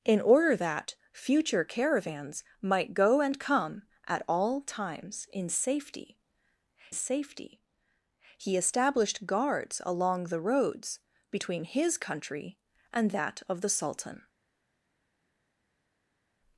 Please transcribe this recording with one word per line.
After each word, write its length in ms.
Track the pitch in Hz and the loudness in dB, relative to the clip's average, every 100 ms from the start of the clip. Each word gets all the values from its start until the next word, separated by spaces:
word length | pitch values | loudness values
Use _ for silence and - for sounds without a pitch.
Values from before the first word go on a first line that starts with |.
In 160 | - 214 | 4 4
order 360 | 208 269 330 | 8 8 8
that 400 | 208 170 151 - - _ | 2 0 -2 -6 -16 _
future 520 | - - 294 311 202 | -8 2 2 4 0
caravans 800 | 156 - 285 262 170 147 143 151 - _ | 0 -2 2 0 0 -8 -8 -12 -14 _
might 360 | 190 190 - | 0 0 0
go 260 | 175 202 277 | 4 6 6
and 180 | 277 277 | 2 -2
come 440 | - 277 160 160 - _ - | 0 0 0 -8 -16 _ -4
at 160 | 170 - | -4 0
all 340 | 170 208 269 | 2 2 0
times 640 | 277 - 190 151 185 - - | -6 -6 -6 -6 -10 -12 -10
in 160 | 196 175 | -6 -2
safety 720 | - 254 294 277 - - _ _ _ _ _ _ _ - | -2 0 -2 -4 -14 -16 _ _ _ _ _ _ _ -12
safety, 720 | - - 269 285 - - - _ _ _ _ _ _ - _ | -8 -4 -4 -4 -12 -16 -18 _ _ _ _ _ _ -20 _
he 180 | - 185 | -2 0
established 680 | 180 247 262 277 202 - 180 | 2 2 2 2 0 0 -2
guards 560 | 190 269 185 - - | 0 2 -2 -4 -6
along 400 | - 180 185 180 | -4 0 0 0
the 160 | 175 165 | -2 -2
roads 600 | 180 277 190 - - - _ _ _ | 0 2 2 -2 -10 -12 _ _ _
between 340 | 247 - 175 | -6 -2 -4
his 340 | 165 262 339 320 | -2 0 0 0
country 600 | - 156 - 147 175 - _ _ _ | -4 -6 -6 -10 -10 -16 _ _ _
and 180 | 240 214 | 0 0
that 320 | 196 151 - - | 0 -4 -6 -6
of 120 | 180 | -4
the 80 | 202 | -2
sultan. 540 | - 147 - - - _ _ _ _ _ _ _ _ _ _ _ _ _ _ _ _ _ _ _ _ _ _ _ | 0 -2 -6 -10 -14 _ _ _ _ _ _ _ _ _ _ _ _ _ _ _ _ _ _ _ _ _ _ _